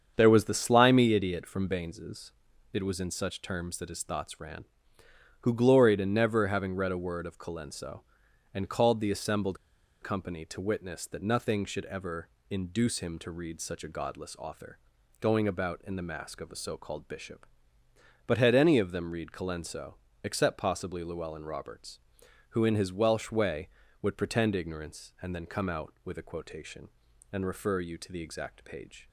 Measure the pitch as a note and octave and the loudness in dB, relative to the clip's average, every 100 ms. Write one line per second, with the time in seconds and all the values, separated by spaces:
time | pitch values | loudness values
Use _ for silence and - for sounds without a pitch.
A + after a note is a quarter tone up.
0 | _ - A2+ A2 - G#2 - A#2+ B2 C3 | _ 6 10 10 6 -4 6 8 10 8
1 | A#2+ G#2+ F#2 F2 - G2 F#2+ F#2 E2+ E2 | 8 4 2 -4 -6 -4 -2 -2 -4 -10
2 | E2+ G#2 - _ _ _ _ G#2+ F#2+ F2+ | -12 -12 -16 _ _ _ _ -4 -2 -2
3 | F2+ - F#2 - - F2+ F2 - E2+ E2+ | -4 -4 -6 -6 -6 -6 -6 -8 -8 -8
4 | - D#2+ D2+ - D#2+ E2 - _ _ _ | -6 -6 -6 -12 -12 -12 -16 _ _ _
5 | - - - _ B2 A#2 B2 C3+ A#2 G2+ | -20 -20 -20 _ -2 4 8 10 8 6
6 | F#2+ G#2 A#2 A2 G2 G2+ F#2+ F#2 F#2+ F2+ | 2 2 4 2 2 0 -2 -2 -2 -2
7 | F2+ F2 E2+ - - E2 D2 - C#2+ - | -4 -6 -8 -10 -12 -10 -10 -10 -12 -12
8 | _ _ _ _ _ G2 F#2+ - A#2 A2+ | _ _ _ _ _ -8 -4 2 4 4
9 | G#2 G2 - G#2 F#2+ F2+ _ _ _ _ | 0 -2 0 0 -2 -6 _ _ _ _
10 | - G2 F2+ E2 D#2+ - F#2+ G#2+ F2+ D#2+ | -6 -6 -6 -10 -10 -6 -4 -4 -6 -12
11 | - D#2 G2 A#2+ - G#2 G2 G2+ - F#2+ | -10 -6 0 0 0 -2 -2 -6 -8 -8
12 | F2+ E2 - _ _ G2 F2+ G2 A#2+ - | -6 -8 -10 _ _ -6 -4 0 0 0
13 | F2 E2 - E2+ E2 E2 - E2+ D#2+ D#2+ | -6 -8 -10 -10 -10 -10 -10 -8 -8 -6
14 | C#2+ C#2+ D2+ - F2 - - - _ _ | -6 -8 -14 -12 -12 -12 -18 -20 _ _
15 | _ _ A2 A2 G#2 F2+ F2+ E2+ - F#2+ | _ _ 2 2 2 0 -4 -4 -8 -8
16 | F2 D2+ - - D#2+ - - D#2 - D2+ | -6 -8 -10 -12 -12 -10 -10 -10 -8 -10
17 | C2+ D2 - - - _ _ _ _ _ | -10 -14 -12 -18 -20 _ _ _ _ _
18 | - _ - A2+ A#2+ B2 D#3+ C#3 F#2 F2+ | -20 _ -2 4 6 8 8 6 2 -4
19 | E2+ E2+ D#2 - F#2 F2 E2 D2 C#2+ - | -4 -6 -10 -6 -4 -4 -6 -10 -12 -16
20 | _ _ G#2 - D3 - G2+ F2 F#2+ F2 | _ _ -8 0 0 2 -2 -2 -6 -6
21 | E2+ E2+ D#2+ D#2 D#2 D2 B1+ - - - | -6 -6 -8 -8 -8 -8 -10 -16 -18 -20
22 | _ _ - - _ A#2 A2+ G#2+ F#2+ F#2 | _ _ -20 -20 _ 0 2 2 0 2
23 | A2 A2 - A2 G2+ D2+ D#2+ _ _ _ | 2 2 0 0 0 -2 -8 _ _ _
24 | G2+ - G2+ A#2+ A2 G2 D#2+ D#2 D2+ - | -4 -2 0 2 2 0 -4 -8 -12 -14
25 | - _ F2+ F2 E2+ - F#2+ D#2+ D2+ _ | -20 _ -8 -8 -6 -4 -4 -4 -8 _
26 | F#2 D#2+ - E2 - D#2+ D2 - - _ | -12 -12 -10 -12 -10 -14 -14 -18 -20 _
27 | _ _ - G2+ F#2+ - G#2+ F#2 F2 E2 | _ _ -10 -4 -4 -2 -2 -2 -4 -10
28 | - F2+ D#2+ - D2 - - C2+ - - | -10 -10 -10 -8 -10 -12 -14 -14 -14 -18
29 | - | -20